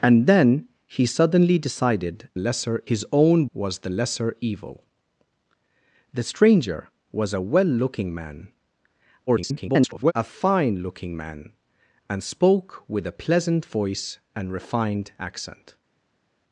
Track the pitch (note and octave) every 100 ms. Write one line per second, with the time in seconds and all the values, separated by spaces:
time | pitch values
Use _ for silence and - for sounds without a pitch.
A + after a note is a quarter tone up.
0 | B2 A#2+ B2 G3 B2+ C#3 - _ _ -
1 | B2 - D#3+ F3+ F3 F3 D3 - B2 G#2
2 | E2+ E2 - F2+ G#2 A#2+ - A2+ - A2+
3 | - C#3+ D#3 E3+ C#3 - G2 F2+ F#2+ F#2
4 | A#2 - A#2 - A#2 F#2+ C#2 C2+ _ _
5 | _ _ _ _ _ _ _ _ _ _
6 | _ B2 A2+ - G#3+ G#3 A2 D#2+ - _
7 | _ G#2+ G#2+ G2 F#2+ E3 F#3+ A#2+ C3 -
8 | F#2+ E2+ D#2+ D2 F#2+ _ _ _ _ _
9 | _ _ - A2+ F2 D3 - C3+ B2+ -
10 | C#3 A#2+ A2+ - F#3+ F#3+ C#3 F#2+ F2+ -
11 | F2 E2 D#2 D2+ D2 _ _ _ _ _
12 | _ G2+ - - F#3 G3 F3+ - - G#2
13 | F2 - - F3 E3+ E3 - A2 G2+ G2
14 | - - _ - F#2 F#2 - A#2+ A2 G#2
15 | G2+ - F2+ - - - _ _ _ _
16 | _ _ _ _ _